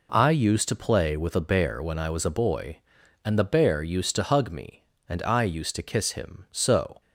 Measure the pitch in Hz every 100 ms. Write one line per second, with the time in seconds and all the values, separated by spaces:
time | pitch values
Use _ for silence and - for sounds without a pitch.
0 | _ 113 135 160 107 107 - 117 - 107
1 | 78 76 82 92 78 95 76 57 80 80
2 | 80 82 85 80 117 71 - - _ _
3 | _ _ - 104 101 156 139 76 82 90
4 | - - 98 143 110 78 - _ _ _
5 | _ 87 - 120 110 80 78 - - 113
6 | - - - - - - - 110 - -
7 | _